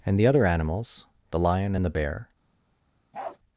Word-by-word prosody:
"And 100 0 +1
the 110 - +5
other 135 -2 +6
animals 85 +6 -3 0.2
the - - -3
lion 90 +3 +1
and 95 0 -1
the 90 - 0
bear?" 75 -2 -5
90 Hz, 150 wpm, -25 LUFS, 80-100 Hz, 0.2 s, other